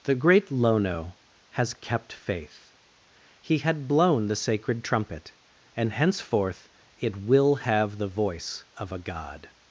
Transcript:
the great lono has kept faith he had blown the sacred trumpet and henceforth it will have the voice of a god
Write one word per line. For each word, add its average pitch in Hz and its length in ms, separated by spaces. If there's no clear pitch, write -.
the 139 120
great 175 340
lono 101 640
has 117 240
kept - 360
faith - 640
he 156 200
had 151 280
blown 143 400
the 104 80
sacred 113 480
trumpet 104 500
and 113 180
henceforth 113 760
it 101 200
will 135 380
have 107 420
the 104 100
voice 95 580
of 95 140
a 95 80
god 80 500